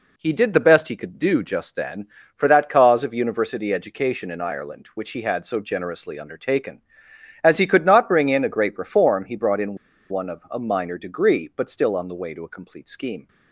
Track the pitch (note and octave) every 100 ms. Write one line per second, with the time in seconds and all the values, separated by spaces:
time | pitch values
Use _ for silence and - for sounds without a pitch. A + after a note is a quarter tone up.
0 | _ _ D#3+ D3+ A#3+ E3 C3 D#3 - A2
1 | F#2+ - F3 D#3 F2+ F2+ - - C#2 F2+
2 | G#2 - _ _ C#3+ D3 D3 D3 B2 A#2+
3 | C3 A#2 A#2 G#2 A2 A#2 G#2 F#2 G2 -
4 | C3+ - F#2 E2+ F2 D2 C#2+ - - -
5 | G#2+ C3 A2 F2+ - A#2 G2+ F#2+ F2 E2+
6 | F2 D2 D2+ D#2+ - C3+ - C#2 _ _
7 | _ - - - D#3+ D#3+ F#3 F#3 E3 G#3+
8 | - E3+ C#3 C3+ B2 A2 G#2 - F2 G#3
9 | D#3+ G2 F#2 A2 A2 G2+ G2+ G2 _ _
10 | _ F#2+ F#2 E2 _ B2 A#2 G2 F2 F2
11 | F#2 F2+ G#3 C3 D#2+ - B2 - B2+ F#2+
12 | F2+ F2 F2 D#2 E2 - F2+ D#2+ - -
13 | C3 F#2 C#2 _ _